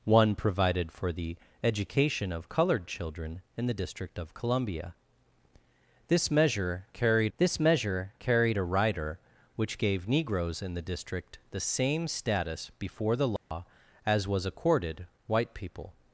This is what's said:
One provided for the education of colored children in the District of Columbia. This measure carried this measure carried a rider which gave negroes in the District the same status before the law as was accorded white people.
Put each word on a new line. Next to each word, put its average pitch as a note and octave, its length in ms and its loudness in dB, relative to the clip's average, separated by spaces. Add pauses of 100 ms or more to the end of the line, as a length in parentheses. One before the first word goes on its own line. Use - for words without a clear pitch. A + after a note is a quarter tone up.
One A2 300 6
provided F2+ 580 2
for F2+ 200 -4
the E2+ 260 -6 (260)
education A2+ 680 0
of E2 180 -6
colored D#3+ 380 0
children D#2+ 540 -8 (140)
in A#2+ 120 -2
the B2 60 0
District F#2 440 -6
of E2 160 -8
Columbia. G#2 640 -2 (1120)
This - 240 2
measure G2+ 600 2
carried A2+ 460 2
this - 220 0
measure G#2+ 580 2
carried A#2 400 2
a F#2+ 60 0
rider F2 560 0 (360)
which - 240 -2
gave G2 280 0
negroes G#2+ 540 0
in F2+ 140 -6
the F2 80 -4
District - 560 -8 (120)
the G2 100 -6
same D3 460 -2
status F2+ 720 -4
before G#2+ 380 -2
the C3 120 0
law E2+ 360 -6 (400)
as G#2+ 220 2
was G2 180 0
accorded F#2+ 640 0 (180)
white A2+ 300 0
people. - 400 -12 (180)